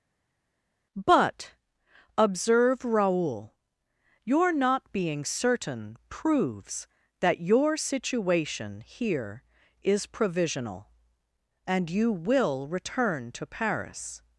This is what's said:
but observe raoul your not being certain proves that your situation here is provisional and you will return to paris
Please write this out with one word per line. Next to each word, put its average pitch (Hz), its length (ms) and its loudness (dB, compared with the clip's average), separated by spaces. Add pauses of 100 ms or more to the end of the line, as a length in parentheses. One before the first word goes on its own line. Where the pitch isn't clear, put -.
(960)
but 214 580 2 (640)
observe 233 640 4
raoul 180 720 0 (720)
your 339 280 2
not 262 400 0
being 156 340 -2
certain 127 720 -4 (120)
proves 185 800 -2 (320)
that 175 200 2
your 269 380 2
situation 175 1040 -2
here 135 640 -6 (380)
is 196 240 0
provisional 151 840 -4 (800)
and 185 220 0
you 220 220 2
will 165 560 0
return 165 680 -4
to - 120 -8
paris - 760 -6 (160)